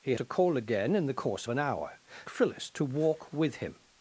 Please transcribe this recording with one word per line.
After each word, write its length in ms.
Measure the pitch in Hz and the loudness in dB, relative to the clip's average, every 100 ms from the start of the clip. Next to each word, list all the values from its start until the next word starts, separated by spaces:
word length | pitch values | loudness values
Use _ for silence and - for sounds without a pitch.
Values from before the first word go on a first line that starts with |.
He 140 | - 120 | 0 0
to 60 | |
call 320 | 120 - 180 139 | 0 2 4 2
again 400 | 110 107 113 202 | 2 0 2 2
in 100 | 143 | 2
the 80 | |
course 320 | 131 - 98 - | -2 -2 -2 -2
an 100 | 123 | 0
hour, 420 | 147 101 76 - - - - | 0 -2 -6 -10 -20 -16 -14
Phyllis 420 | - 202 - - | 0 0 0 -12
to 140 | - | -4
walk 480 | 143 139 160 156 - | -2 2 2 0 -4
with 240 | 143 156 - | 0 0 0
him. 220 | 87 - _ _ | -8 -8 _ _